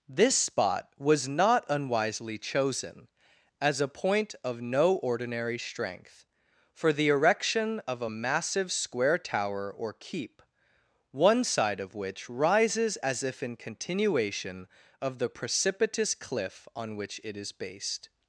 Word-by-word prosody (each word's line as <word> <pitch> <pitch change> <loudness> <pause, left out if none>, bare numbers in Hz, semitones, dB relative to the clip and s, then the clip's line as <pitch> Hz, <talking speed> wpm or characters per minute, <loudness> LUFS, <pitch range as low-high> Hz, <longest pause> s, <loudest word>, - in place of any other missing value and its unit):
This 225 - +5
spot 375 -1 +2
was 145 -1 +3
not 195 - +4
unwisely 115 -6 -1
chosen, 135 +4 -2 0.5
as 145 -1 +2
a 145 - +2
point 200 +9 0
of 120 -1 -5
no 135 +10 +4
ordinary 120 -3 -3
strength, - - -8 0.5
for 160 - +3
the 150 0 +1
erection 220 +9 +3
of 125 -1 -4
a 115 - -3
massive 155 - -1
square 125 +8 +2
tower 100 - -3
or - - -7
keep, - - -10 0.7
one 200 - +5
side 105 - +1
of 95 -1 -8
which 100 +2 -8
rises 215 - +3
as 135 -1 -2
if 130 -1 -5
in 120 -2 -5
continuation 105 - -2 0.3
of 130 -2 -4
the 120 - -1
precipitous 195 - +1
cliff - - -7
on 110 -2 -7
which 100 -1 -7
it 105 -2 -9
is 100 -1 -7
based. 100 - -7
135 Hz, 135 wpm, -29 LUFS, 115-190 Hz, 0.7 s, This